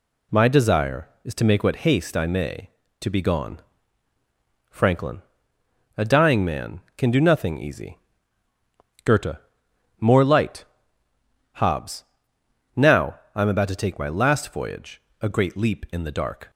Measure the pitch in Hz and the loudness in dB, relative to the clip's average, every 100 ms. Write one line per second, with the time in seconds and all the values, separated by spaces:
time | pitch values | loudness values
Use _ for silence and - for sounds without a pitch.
0 | _ _ _ 107 120 139 110 82 69 64 | _ _ _ 2 4 4 4 2 0 -6
1 | - _ - - 113 104 98 - 165 113 | -14 _ -14 0 2 2 0 0 0 0
2 | - 87 82 92 80 50 98 _ _ _ | 0 -4 -2 -2 -4 -8 -16 _ _ _
3 | - 95 92 82 57 - _ _ _ _ | -4 -2 0 -2 -4 -14 _ _ _ _
4 | _ _ _ _ _ _ _ - 104 85 | _ _ _ _ _ _ _ 0 0 0
5 | 73 95 _ _ _ _ _ _ _ - | -6 -12 _ _ _ _ _ _ _ -6
6 | 110 135 160 113 90 73 58 87 _ - | 2 4 4 2 0 -4 -8 -14 _ -4
7 | 123 127 165 156 90 73 73 - 50 - | 0 2 4 2 -2 -6 -10 -12 -16 -18
8 | _ _ _ _ _ _ _ _ _ _ | _ _ _ _ _ _ _ _ _ _
9 | - 107 90 73 _ _ _ _ _ _ | 2 2 2 -10 _ _ _ _ _ _
10 | 110 131 135 147 78 - - _ _ _ | 4 4 6 2 2 -8 -20 _ _ _
11 | _ _ _ _ _ - 95 67 98 - | _ _ _ _ _ -2 -2 -2 -8 -16
12 | _ _ _ _ _ _ _ - 151 113 | _ _ _ _ _ _ _ 2 4 4
13 | 67 - _ 104 104 98 98 95 101 - | 2 -10 _ -2 0 0 -2 -2 -6 -4
14 | 73 85 131 147 - - 58 50 - - | -6 0 0 0 -4 -10 -8 -10 -16 -20
15 | _ _ 110 - 92 - 113 98 - 87 | _ _ -6 -2 -2 -2 -4 -4 -8 -8
16 | 80 73 65 - - | -6 -6 -6 -8 -20